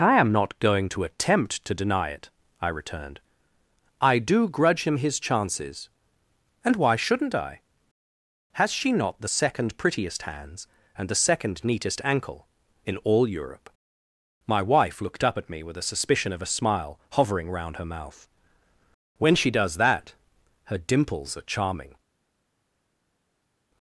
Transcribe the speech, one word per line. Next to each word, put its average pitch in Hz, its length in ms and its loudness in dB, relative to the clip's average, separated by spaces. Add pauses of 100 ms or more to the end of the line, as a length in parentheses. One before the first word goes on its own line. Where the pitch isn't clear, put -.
"I 226 180 6
am 120 120 6
not 104 280 2
going 98 300 4
to 95 140 -4
attempt - 600 0
to 101 120 -4
deny 95 340 0
it," 71 220 -12 (280)
I 87 100 -2
returned. 73 500 -8 (800)
"I 131 180 6
do 190 300 2
grudge 165 380 2
him 151 120 0
his 143 220 -2
chances. 95 680 -4 (760)
And 247 100 2
why 131 200 4
shouldn't 254 400 0
I? 69 260 -6 (920)
Has 208 180 2
she - 200 -2
not 127 300 0
the 104 80 -6
second 127 500 -2
prettiest - 460 -2
hands, 73 460 -12 (280)
and 95 120 -6
the 104 80 -2
second - 480 0
neatest - 400 -2
ankle, 139 420 -2 (380)
in 98 140 -4
all 110 280 4
Europe?" 76 420 -8 (760)
My 104 160 2
wife 110 380 2
looked 101 240 -2
up 117 140 2
at 98 120 -8
me 80 140 -10
with 85 160 -10
a - 100 -6
suspicion - 420 -2
of 87 120 -6
a - 100 -6
smile 92 480 -2 (120)
hovering 98 360 2
round 85 280 -6
her 87 100 -8
mouth. 82 420 -12 (920)
When 160 180 4
she 139 140 0
does 101 260 0
that 107 380 2 (520)
her 104 120 -6
dimples 87 600 -2
are 71 40 -12
charming. 90 540 -4 (1900)